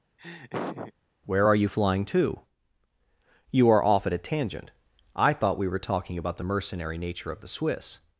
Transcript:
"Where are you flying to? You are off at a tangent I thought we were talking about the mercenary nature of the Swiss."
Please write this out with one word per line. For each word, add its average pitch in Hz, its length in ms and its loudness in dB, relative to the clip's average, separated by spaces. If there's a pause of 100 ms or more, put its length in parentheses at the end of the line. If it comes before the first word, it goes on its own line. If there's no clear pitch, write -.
(1300)
"Where 101 220 4
are 107 80 6
you 101 140 4
flying 98 360 2
to? 175 360 -2 (1080)
You 123 200 6
are 110 120 8
off 101 240 4
at 92 60 0
a 87 60 -2
tangent 113 540 -6 (440)
I 131 160 4
thought 101 260 0
we 95 120 -2
were 95 100 -2
talking 92 380 -4
about 87 180 -4
the - 80 -8
mercenary 87 560 -4
nature 85 340 -6
of - 120 -10
the - 60 -10
Swiss." - 500 -6 (200)